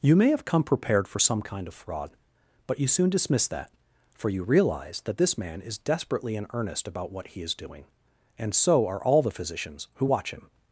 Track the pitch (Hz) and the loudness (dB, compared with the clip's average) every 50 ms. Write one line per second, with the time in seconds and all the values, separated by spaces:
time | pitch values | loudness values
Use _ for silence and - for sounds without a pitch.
0 | - 139 160 185 220 269 311 277 - - - - - - 139 - - - 110 101 | 6 6 6 8 6 6 4 2 0 0 0 0 4 2 0 0 2 2 2 2
1 | 95 - - 101 - - 117 107 - - - 98 90 87 - - - - 85 76 | 2 0 -2 0 2 2 2 0 -2 -6 -8 -8 -8 -10 -12 -16 -10 -8 -8 -6
2 | 73 76 _ _ _ _ _ _ _ _ _ _ _ - - - 139 127 - - | -8 -10 _ _ _ _ _ _ _ _ _ _ _ -6 -2 -2 0 0 2 4
3 | 180 185 185 190 - - 143 120 - - 82 71 67 - _ _ _ _ _ _ | 4 4 2 0 0 2 2 0 2 -2 -4 -8 -8 -10 _ _ _ _ _ _
4 | _ _ _ _ - 107 95 95 87 101 135 185 196 123 80 71 69 78 - - | _ _ _ _ -4 -2 -2 -2 0 4 4 4 4 4 0 -4 -8 -12 -14 -8
5 | _ - 104 - 180 175 - - 95 85 80 92 - - 104 - _ - 156 170 | _ -6 0 0 0 0 0 -4 -6 -8 -8 -10 -10 -12 -12 -8 _ -2 -2 -2
6 | - _ 139 113 - 117 110 107 104 - - 120 113 92 71 - - - 87 92 | -2 _ -4 -4 -2 -4 -4 -6 -6 -6 -4 -4 -4 -4 -4 -6 -8 -6 -8 -8
7 | 92 87 95 95 - - - 95 85 82 - - - 76 73 71 69 _ _ _ | -8 -8 -8 -12 -12 -12 -12 -10 -8 -8 -8 -8 -10 -14 -14 -16 -20 _ _ _
8 | _ _ _ _ _ _ _ - 117 107 - - - 180 170 135 110 92 95 98 | _ _ _ _ _ _ _ -8 -6 -2 0 2 4 6 6 4 4 2 -2 -2
9 | - 127 139 156 143 107 - - 87 80 82 - - 82 73 73 - _ _ - | 2 4 4 4 4 2 -4 -4 -8 -8 -8 -8 -10 -10 -12 -14 -16 _ _ -2
10 | 135 135 135 98 - - - - - _ _ _ _ _ | 0 2 2 0 -2 -8 -12 -12 -16 _ _ _ _ _